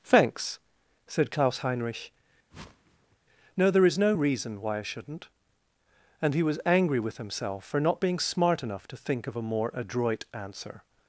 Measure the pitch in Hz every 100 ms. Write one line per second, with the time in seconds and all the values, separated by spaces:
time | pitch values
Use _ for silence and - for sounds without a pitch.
0 | - 233 127 - - - _ _ _ _
1 | _ - 139 - 135 - 131 123 117 -
2 | - _ _ _ _ - - _ _ _
3 | _ _ _ _ _ - 190 190 185 151
4 | 208 208 143 127 120 104 110 107 104 117
5 | 110 160 - _ _ _ _ _ _ _
6 | _ _ 151 143 156 147 175 185 180 127
7 | 110 - 107 - 110 98 - 143 156 -
8 | 185 180 - - 175 - 117 98 - 127
9 | - 127 - 117 113 110 110 127 101 120
10 | 120 110 - 117 98 98 - 190 _ _